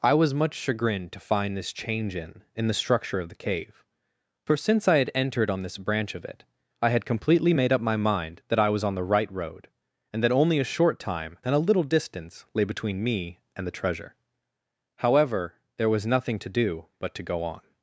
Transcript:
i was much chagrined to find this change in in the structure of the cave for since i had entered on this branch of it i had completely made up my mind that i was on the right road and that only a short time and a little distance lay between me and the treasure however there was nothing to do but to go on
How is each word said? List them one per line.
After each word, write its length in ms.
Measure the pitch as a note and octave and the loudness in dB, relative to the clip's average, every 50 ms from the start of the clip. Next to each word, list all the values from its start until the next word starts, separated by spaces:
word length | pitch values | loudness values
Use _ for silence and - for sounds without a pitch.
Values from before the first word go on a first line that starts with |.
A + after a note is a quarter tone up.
| - | 4
i 120 | B2 C#3+ | 4 4
was 180 | D#3 E3 D3 C3+ | 4 4 2 2
much 220 | D3 D#3 D#3 - | 0 -2 -2 -2
chagrined 560 | - - - A#2+ A2+ A#2 A2+ G#2 F#2+ F2+ F2 | -6 -4 -4 -2 0 0 0 0 -2 -6 -10
to 80 | - F#2+ | -12 -16
find 360 | - - G#2+ G2+ G2+ G2+ G2 | -2 -2 0 0 0 -2 -4
this 160 | G2 F2+ - | -4 -6 -8
change 440 | - - - - A2 A2 A2 G2+ F2+ | -10 -10 -8 -6 -4 -4 -4 -4 -4
in 280 | F2+ D#2+ E2 - - _ _ _ | -6 -8 -10 -14 -20 _ _ _
in 100 | - A2+ | -2 0
the 80 | A2 G#2 | 0 0
structure 460 | - - - B2+ A2+ - - - F#2+ | -2 2 2 0 0 0 -4 -4 -4
of 100 | F2 E2+ | -4 -6
the 120 | - _ | -10 _
cave 440 | - G#2+ F#2+ E2 - - _ _ _ _ _ _ _ _ _ _ _ _ _ _ _ | -4 -4 -4 -4 -4 -10 _ _ _ _ _ _ _ _ _ _ _ _ _ _ _
for 140 | - D#3 | -2 -2
since 300 | C#3 - - - A3 - | 0 2 0 0 2 4
i 100 | F#3+ E3+ | 4 4
had 140 | C#3+ C3 - - | 4 2 2 0
entered 380 | C3 C3 C3+ - B2 A2 G2+ | -2 -2 0 0 0 0 0
on 100 | G2 F#2+ | 0 -4
this 160 | F#2 F#2 - | -4 -8 -10
branch 380 | G2+ F#2+ G#2+ G#2+ G#2+ G#2+ G2+ - | -6 -4 -2 0 0 -2 -4 -8
of 100 | F2+ - | -10 -10
it 180 | - - _ - _ _ _ _ _ _ _ | -12 -14 _ -20 _ _ _ _ _ _ _
i 80 | - A#2 | 0 2
had 160 | A#2+ A#2 - | 2 0 0
completely 480 | - A#2+ A2 - - E3+ E3+ D#3 E3+ | 0 -4 0 4 4 4 4 6 4
made 220 | F3 D3 B2+ B2 C3 | 4 4 4 2 2
up 80 | B2+ | 2
my 160 | A2+ A2+ A2 | 2 0 0
mind 440 | G#2+ G#2 G#2+ G#2 F#2 E2 D#2+ E2+ - _ | 2 2 2 2 0 -2 -6 -10 -16 _
that 140 | _ A2+ G#2+ | _ 2 4
i 80 | G#2+ G#2 | 4 4
was 160 | G#2 G#2 G#2 | 2 0 0
on 100 | G2+ G2 | -2 -2
the 80 | F#2 F2+ | -2 0
right 260 | F#2 G#2 G#2 A2 - | 2 2 2 2 0
road 380 | F#2+ F#2 E2+ D#2+ E2+ F2 - _ _ _ _ _ _ _ _ _ - | -4 -6 -6 -6 -8 -14 -20 _ _ _ _ _ _ _ _ _ -2
and 100 | A2+ A2+ | 0 2
that 80 | A#2 | 2
only 260 | B2 C3+ D#3 E3+ E3 | 4 4 4 4 4
a 180 | D3 C3 - - | 2 0 -2 0
short 260 | - E3+ E3+ A#2 _ | 2 2 2 2 _
time 360 | - G#2+ F2 E2 D#2+ D#2+ E2+ _ _ | -6 -6 -6 -6 -6 -10 -14 _ _
and 100 | B2 C#3 | 0 0
a 120 | D3 E3 | 2 2
little 180 | F#3 G#3 F#3+ D#3 | 2 2 2 2
distance 600 | C3 D#3+ D#3 - - - F#2 D#2+ E2+ - - - _ _ | 2 0 0 0 -2 -12 -12 -12 -12 -16 -20 -20 _ _
lay 100 | G#2+ G#2 | 0 0
between 400 | F#2+ G2+ - - G#2+ F#2+ F#2 G#2+ | 0 -2 -4 -4 -4 -2 -2 -2
me 360 | B2 A#2 G2 F2 F2 E2+ _ _ _ _ | -2 -2 -2 -4 -6 -10 _ _ _ _
and 100 | - F#2+ | -8 -8
the 100 | F2+ - | -8 -6
treasure 380 | - - F2+ E2+ - E2+ - _ _ _ _ _ _ _ _ _ _ _ _ _ _ _ _ _ | -2 -2 -2 -2 -4 -8 -16 _ _ _ _ _ _ _ _ _ _ _ _ _ _ _ _ _
however 580 | _ - A#2+ B2+ D3 D3+ C3 A#2 F#2+ F2 E2+ _ _ _ _ _ | _ 0 4 4 4 4 4 0 -2 -4 -4 _ _ _ _ _
there 140 | - A2+ A2 | 0 2 2
was 180 | A2 G#2+ G2 | 2 2 2
nothing 320 | A2+ B2 C3 - - A2+ G#2 | 0 0 0 0 -2 -4 -4
to 100 | - - | -6 -2
do 360 | F#2 B2 A#2 G2+ E2+ D#2+ - _ _ _ | 0 0 2 2 0 -4 -10 _ _ _
but 120 | F#2+ F2+ _ | -8 -8 _
to 80 | - F2 | -8 -6
go 200 | F2 F2+ E2+ E2+ | -4 -4 -4 -4
on 180 | E2 E2 E2+ _ _ _ _ | -6 -8 -10 _ _ _ _